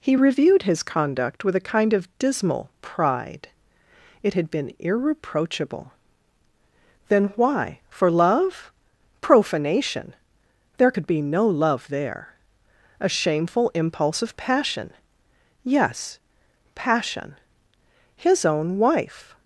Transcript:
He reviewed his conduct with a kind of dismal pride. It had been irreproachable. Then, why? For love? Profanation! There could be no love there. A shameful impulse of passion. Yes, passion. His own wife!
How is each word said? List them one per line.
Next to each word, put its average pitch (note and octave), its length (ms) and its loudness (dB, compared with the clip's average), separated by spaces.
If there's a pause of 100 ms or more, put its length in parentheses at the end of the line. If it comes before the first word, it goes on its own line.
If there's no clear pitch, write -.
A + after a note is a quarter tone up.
He C4+ 140 2
reviewed C#4 480 6
his F3 200 0
conduct C3+ 640 -4
with F#3+ 140 0
a F#3 100 -4
kind A3 240 2
of G3 160 0 (100)
dismal F3+ 520 -2 (100)
pride. C3+ 680 -4 (720)
It G3+ 100 0
had F3 160 -2
been D3 300 -4
irreproachable. F#3+ 1120 -4 (1160)
Then, G3+ 260 2
why? A#3 440 -2 (100)
For F3+ 200 0
love? G3 600 0 (480)
Profanation! G3 920 2 (640)
There B3+ 140 4
could G3 180 -4
be D#3 160 0
no E3 240 0
love D3+ 420 0
there. C#3 400 -6 (720)
A F#3 80 -2
shameful E3+ 640 -2
impulse D#3+ 480 -2
of - 160 -8
passion. - 540 -4 (720)
Yes, B3 560 -2 (560)
passion. - 600 -4 (800)
His F4 300 2
own D#3+ 320 0
wife! - 560 -2 (120)